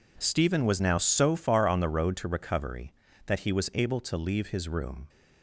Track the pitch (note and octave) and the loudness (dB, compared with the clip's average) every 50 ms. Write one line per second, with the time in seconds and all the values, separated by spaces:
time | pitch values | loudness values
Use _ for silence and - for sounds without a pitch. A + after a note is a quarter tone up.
0 | _ _ _ - - - - D#3 E3 F3 F3+ D3+ B2+ G#2+ G2+ F#2 F#2+ F#2 F2 E2+ | _ _ _ -6 -6 -2 2 2 2 4 2 2 2 2 2 4 4 4 4 4
1 | - - - - C#3+ D3+ E3 E3 - - A2+ A2 G#2+ F2+ F2+ F2+ F2 D#2+ D#2 D#2+ | 2 0 2 4 4 2 2 0 0 2 4 4 4 4 2 2 0 0 0 0
2 | D#2+ F#2 F#2 - - F2 F2 D#2+ - - F2+ D#2+ D2 B1+ B1 B1 A#1+ B1+ _ _ | 0 0 -2 -2 -4 -4 -4 -6 -4 -4 -4 -4 -4 -4 -8 -10 -12 -14 _ _
3 | _ _ _ - - - G#2 - - G#2 F#2 F#2+ F#2 - - A#2+ A#2+ A#2+ C3 B2 | _ _ _ -20 -4 -4 -4 -2 0 0 0 0 0 -2 -2 -2 -2 -2 -2 -4
4 | - - F#2+ E2+ E2 F2+ G2 G#2+ G2+ - - F#2+ E2+ E2 D#2+ E2+ C#2+ B1+ B1+ C2 | -4 -4 -4 -2 -2 0 -2 -2 -2 -2 -4 -6 -4 -4 -4 -4 -4 -6 -8 -12
5 | C2+ - _ _ _ _ _ _ | -14 -18 _ _ _ _ _ _